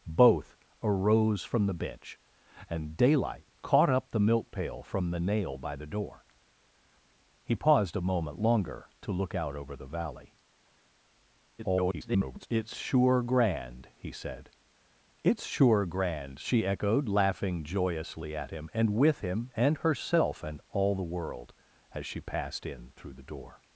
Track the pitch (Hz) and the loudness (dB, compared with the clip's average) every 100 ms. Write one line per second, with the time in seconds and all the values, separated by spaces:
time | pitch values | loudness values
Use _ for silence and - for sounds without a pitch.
0 | - 80 123 85 - _ _ _ 110 98 | -4 6 8 8 -2 _ _ _ 0 2
1 | 98 113 110 104 - 120 98 85 80 60 | 4 6 4 0 0 0 2 0 -6 -8
2 | - - _ _ _ - - 82 78 80 | -16 -20 _ _ _ -20 -8 -6 -6 2
3 | 123 151 69 58 _ _ - 139 160 131 | 4 4 0 -6 _ _ 2 4 4 2
4 | - 110 104 117 - - 78 62 - 98 | 0 2 4 2 0 -6 -4 -6 -4 -2
5 | 90 87 90 107 82 67 73 73 78 101 | 0 0 0 0 -2 -4 -6 -6 -6 -6
6 | 80 - _ _ _ _ _ _ _ _ | -6 -10 _ _ _ _ _ _ _ _
7 | _ _ _ _ - 117 151 139 92 98 | _ _ _ _ -4 0 4 4 2 -2
8 | 90 92 78 73 110 117 87 58 - _ | 0 0 -2 -2 2 2 0 -8 -14 _
9 | - 90 95 92 78 71 69 71 67 82 | -6 -4 -2 -2 -4 -6 -8 -10 -8 -6
10 | 80 64 - _ _ _ _ _ _ _ | -6 -8 -18 _ _ _ _ _ _ _
11 | _ _ _ _ _ - 104 92 92 78 | _ _ _ _ _ -8 0 2 2 -2
12 | 117 98 67 64 - 113 113 - - 131 | 0 0 0 -8 -4 -4 -4 -10 0 4
13 | 127 127 120 127 110 73 62 62 65 _ | 4 4 2 2 2 0 -6 -14 -18 _
14 | 78 - 73 65 73 _ _ _ _ _ | -10 -8 -10 -10 -16 _ _ _ _ _
15 | _ _ - 233 - - 131 104 95 90 | _ _ 0 0 -4 4 6 6 2 0
16 | 92 78 69 65 - 113 95 98 101 120 | 0 -2 -6 -10 0 2 2 0 2 0
17 | 127 101 98 - 98 87 76 95 92 82 | 2 2 2 2 -2 -2 -2 0 0 -2
18 | 78 - 80 76 71 80 78 113 113 104 | -6 -8 -6 -6 -6 -8 -4 0 2 4
19 | 151 - 90 95 123 - 131 156 165 143 | 2 2 -2 -4 -4 0 0 2 -2 -2
20 | - 170 90 - 78 76 _ 101 98 95 | 0 2 2 -2 -8 -8 _ 0 0 0
21 | 85 87 80 64 58 - _ _ _ 76 | -2 -4 -6 -8 -14 -20 _ _ _ -10
22 | 71 - - 82 71 - 80 67 62 - | -8 -8 -6 -6 -6 -8 -10 -10 -14 -16
23 | 73 65 67 71 64 - _ | -14 -14 -12 -12 -12 -18 _